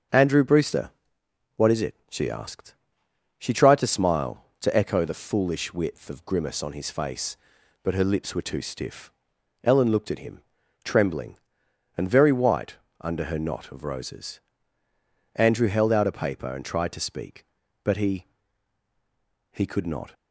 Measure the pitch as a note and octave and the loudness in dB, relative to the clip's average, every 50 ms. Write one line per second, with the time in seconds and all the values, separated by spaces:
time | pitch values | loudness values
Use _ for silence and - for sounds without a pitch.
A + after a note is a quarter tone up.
0 | _ _ - C3 C#3 C#3 C3+ D3 C3+ B2+ D3 D3+ C#3+ - - C3+ G#2+ - _ _ | _ _ 4 4 6 6 6 4 4 6 4 4 4 2 -4 -4 -4 -6 _ _
1 | _ _ _ _ _ _ _ _ _ _ _ - A2 A2 A2+ A2+ G#2 - _ _ | _ _ _ _ _ _ _ _ _ _ _ 2 4 4 4 2 0 -6 _ _
2 | _ _ - - C#2+ A#1+ A1 A1 A1 - - - _ - _ _ _ _ _ _ | _ _ -6 -4 -4 -4 -4 -8 -10 -14 -16 -18 _ -20 _ _ _ _ _ _
3 | _ _ _ _ _ _ _ _ - - A2+ - D3+ C#3 C#3+ C#3 - A2+ - - | _ _ _ _ _ _ _ _ -4 -4 2 6 8 8 8 6 4 -2 0 0
4 | F#2 F2 E2 D2+ C2+ A#1+ G#1 - _ _ _ _ - - - G#2+ G2+ - - F#2 | 2 2 2 0 -2 -4 -8 -12 _ _ _ _ -4 2 2 2 2 2 0 0
5 | E2+ D2+ E2+ - - - - G#2 F#2+ F2 E2 D#2 - - - F2 E2 D2+ - _ | 0 0 -4 -10 -6 -2 -2 0 0 0 -2 -4 -6 -8 -4 -4 -4 -4 -4 _
6 | - - D2 C2+ _ - F#2+ F2 D#2+ C#2+ - - D2+ D2 C#2+ D2 C#2+ - - - | -14 -14 -14 -14 _ -2 -2 -2 -2 -4 -6 -6 -8 -8 -8 -10 -12 -8 -6 -6
7 | D2+ C#2 B1+ - - - - _ _ _ _ _ _ _ _ _ _ F#2+ F2+ F#2+ | -6 -6 -6 -8 -10 -10 -10 _ _ _ _ _ _ _ _ _ _ -4 0 0
8 | F#2+ G2 G2+ - - - - F2+ - - - C#2 - - - - C#2 A#1+ - - | 0 2 0 -2 -2 -4 -8 -6 -6 -4 -6 -6 -6 -8 -10 -8 -10 -10 -10 -14
9 | - - _ _ _ _ _ _ _ _ _ _ - A#2 C3 C#3 B2+ A2+ G#2+ G#2 | -20 -20 _ _ _ _ _ _ _ _ _ _ 2 4 4 4 4 4 2 0
10 | - - D#2 - C#2+ A#1+ G1+ - _ _ _ _ _ _ _ _ _ - - A#2+ | 0 -4 -8 -8 -8 -16 -16 -16 _ _ _ _ _ _ _ _ _ 2 4 4
11 | G2+ F#2+ E2 C#2+ A#1 G#1+ G1+ _ _ _ _ _ _ _ _ _ _ _ _ - | 4 4 0 -4 -8 -10 -14 _ _ _ _ _ _ _ _ _ _ _ _ -4
12 | F#2 F2+ G#2+ C3 D3 D3+ C3+ B2 B2 A#2+ F2+ B1+ G#1 - - _ _ _ _ _ | -2 4 4 6 6 6 4 2 2 0 0 0 -4 -12 -18 _ _ _ _ _
13 | - E2 E2+ D#2 D#2 C#2+ E2 D#2 D#2+ D#2+ B1+ - - - - C2 C#2+ D2 C2+ B1+ | -6 -6 -4 -4 -4 -4 -4 -4 -4 -4 -6 -8 -10 -16 -16 -10 -8 -8 -8 -8
14 | B1 - - G1+ - - - _ _ _ _ _ _ _ _ _ _ _ _ _ | -10 -12 -14 -14 -14 -16 -16 _ _ _ _ _ _ _ _ _ _ _ _ _
15 | _ _ _ _ _ _ _ - A2+ A2+ A2+ A2+ A#2+ G#2 F#2+ A2 G#2+ A2 A2+ G#2+ | _ _ _ _ _ _ _ 4 4 4 4 4 0 0 2 0 2 2 2 2
16 | G#2 G2 - - - C#2+ C2+ _ - C2 C2 C#2 - - - E2+ E2+ E2+ - - | 2 0 -2 -4 -6 -6 -6 _ -8 -8 -8 -8 -10 -6 -4 -4 -4 -4 -6 -8
17 | - - _ D2 A1 G1+ _ - _ _ _ _ _ _ _ _ _ G#2+ G2 G2+ | -10 -10 _ -10 -12 -12 _ -20 _ _ _ _ _ _ _ _ _ -2 -2 0
18 | G#2 G2 G2 F2+ _ _ _ _ _ _ _ _ _ _ _ _ _ _ _ _ | 0 -2 -2 -4 _ _ _ _ _ _ _ _ _ _ _ _ _ _ _ _
19 | _ _ _ _ _ _ _ _ _ _ _ - G2+ - - G#2 E2+ E2+ D#2+ A#1+ | _ _ _ _ _ _ _ _ _ _ _ -4 -4 -2 -2 -4 -4 -4 -6 -8
20 | - - - _ _ _ | -10 -14 -18 _ _ _